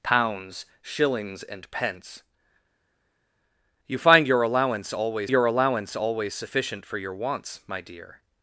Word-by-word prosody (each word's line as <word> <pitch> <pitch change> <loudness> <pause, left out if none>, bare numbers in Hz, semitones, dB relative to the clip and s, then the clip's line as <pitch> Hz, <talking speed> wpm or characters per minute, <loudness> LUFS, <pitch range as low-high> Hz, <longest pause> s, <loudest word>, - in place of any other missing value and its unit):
"'Pounds, 105 -6 0 0.2
shillings, 110 - -2
and - - -14
pence.' - - -6 1.7
You 130 - -3
find 165 0 +8
your 130 -2 +4
allowance 120 -3 0
always 110 0 -4
your 125 -3 +4
allowance 120 -3 +1
always 110 -2 -3
sufficient 130 -6 -4
for - - -7
your 95 -1 -7
wants, 95 - -6
my - - -7
dear?" 85 -1 -18
115 Hz, 130 wpm, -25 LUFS, 100-130 Hz, 1.7 s, find